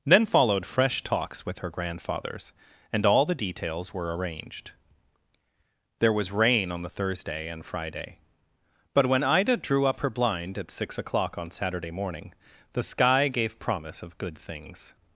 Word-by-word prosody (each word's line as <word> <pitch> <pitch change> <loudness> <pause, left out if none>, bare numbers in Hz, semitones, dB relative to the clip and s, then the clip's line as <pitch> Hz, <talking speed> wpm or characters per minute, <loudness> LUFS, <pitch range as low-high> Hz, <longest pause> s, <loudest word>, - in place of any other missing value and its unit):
Then 190 +10 +9
followed 105 - +4
fresh 130 0 +1
talks - - -3
with - - -6
her - - -5
grandfathers, 85 -1 -6 0.4
and 110 -1 +1
all 105 +7 +7
the 180 - 0
details 90 - -5
were 85 -2 -4
arranged. 85 -3 -7 1.3
There 115 -1 +5
was 105 -3 -1
rain 110 -2 +4
on 85 0 -6
the 90 - -7
Thursday 95 -5 -4
and 80 -1 -9
Friday, 80 -2 -8 0.7
but 140 - +6
when 130 +1 +3
Ida 195 - +4
drew 140 -6 +1
up 135 - +1
her 140 - +1
blind 95 -8 -1
at - - -6
six - - -3
o'clock - - -2
on 85 -1 -7
Saturday 90 -3 -4
morning, 90 -2 -7 0.4
the - - -1
sky 130 +3 +5
gave 115 -4 -2
promise 80 -6 -4
of 85 -1 -14
good 90 -6 -7
things. 75 -2 -12
95 Hz, 160 wpm, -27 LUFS, 85-125 Hz, 1.3 s, Then